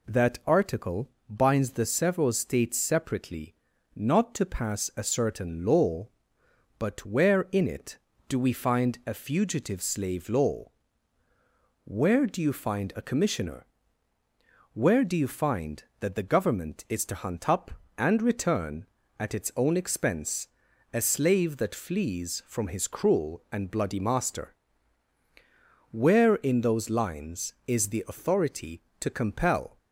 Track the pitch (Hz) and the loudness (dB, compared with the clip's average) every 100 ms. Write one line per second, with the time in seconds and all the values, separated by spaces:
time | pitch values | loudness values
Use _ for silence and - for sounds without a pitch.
0 | - 113 120 - - 170 202 - 95 90 | 0 2 2 0 2 2 2 -4 -4 -4
1 | 131 _ - 107 131 139 127 - 113 - | -6 _ -16 2 4 4 2 0 -2 0
2 | 170 175 139 113 - 123 117 - - 160 | 0 2 0 0 0 0 2 -2 0 0
3 | - 101 - 85 76 _ _ _ _ - | 0 -8 -6 -10 -10 _ _ _ _ -4
4 | 107 180 233 - 185 - 113 104 - - | 2 4 2 -2 -4 -2 -2 -2 -6 -6
5 | - - 113 - 87 82 92 165 95 82 | -4 0 -2 -2 -8 -4 2 4 4 -2
6 | 104 _ _ _ _ _ _ _ 107 - | -10 _ _ _ _ _ _ _ -8 -8
7 | 98 113 190 190 185 196 139 71 - - | -4 2 4 4 2 0 0 -4 -14 -20
8 | _ _ _ 131 127 117 127 123 123 117 | _ _ _ 0 0 0 0 2 2 -2
9 | - 107 - 156 208 151 - 92 - - | -10 -10 -4 -2 0 -4 -4 -6 -4 -4
10 | 92 90 - 123 127 62 - _ _ _ | -2 -4 0 2 2 0 -12 _ _ _
11 | _ _ _ _ _ _ _ _ - 98 | _ _ _ _ _ _ _ _ -10 0
12 | 160 247 247 - 156 127 113 104 98 - | 2 4 2 0 -2 -2 -4 -2 -4 -6
13 | - 131 214 - 90 64 _ _ _ _ | -4 0 0 0 -6 -8 _ _ _ _
14 | _ _ _ _ _ _ _ 110 139 247 | _ _ _ _ _ _ _ 2 4 6
15 | 208 175 131 - 151 104 78 76 _ _ | 4 0 -2 0 0 0 -4 -10 _ _
16 | 101 95 95 170 190 104 80 - - 110 | -4 -4 2 2 4 0 -4 -10 -6 -6
17 | - 98 98 87 - 175 - - _ - | -4 -6 -6 -4 0 0 -2 -18 _ -2
18 | 139 220 240 240 - 131 78 78 98 _ | 2 2 2 0 0 -2 -2 -10 -12 _
19 | _ - 107 107 - - 135 175 180 - | _ -8 -4 -4 -4 0 2 0 -2 -2
20 | 135 82 - - - _ _ _ _ 117 | -2 -2 -6 -8 -10 _ _ _ _ -4
21 | - - 156 196 170 139 107 - - 185 | -2 2 4 4 2 -2 -4 -6 -4 -2
22 | 160 90 87 - - - 101 95 - - | -2 -2 -6 -8 -8 -6 -4 -4 -6 0
23 | 214 131 78 82 _ 104 98 110 101 101 | 2 2 0 -10 _ -6 -4 -2 -2 0
24 | 98 127 - - - _ _ _ _ _ | 0 0 -2 -8 -12 _ _ _ _ _
25 | _ _ _ _ _ _ _ _ _ 110 | _ _ _ _ _ _ _ _ _ 2
26 | 139 220 233 202 139 123 117 113 104 113 | 6 6 6 4 4 4 4 2 0 -2
27 | 107 76 76 85 - _ - 120 101 107 | -2 -6 -10 -10 -10 _ -2 0 0 -2
28 | - - - 196 156 - 82 82 _ _ | -6 -6 0 2 0 -4 -12 -12 _ _
29 | - - 110 - 175 104 - _ _ | -8 -2 -4 0 0 0 -4 _ _